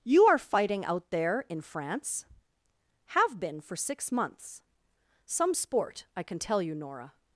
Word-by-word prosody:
"You 320 - +9
are 395 -8 +9
fighting 205 -4 +1
out 175 +1 -3
there 175 +9 0
in 160 -2 -6
France?" 160 - -5 0.8
"Have 425 +6 +3
been 155 -4 -6
for 175 +4 -11
six 280 - -3
months. 240 -2 -4 0.6
Some 345 +1 +2
sport, 340 - -1
I 180 - -5
can 170 -1 -9
tell 205 +1 0
you, 160 -2 -5
Nora. 140 -3 -11
190 Hz, 155 wpm, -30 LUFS, 160-275 Hz, 0.8 s, You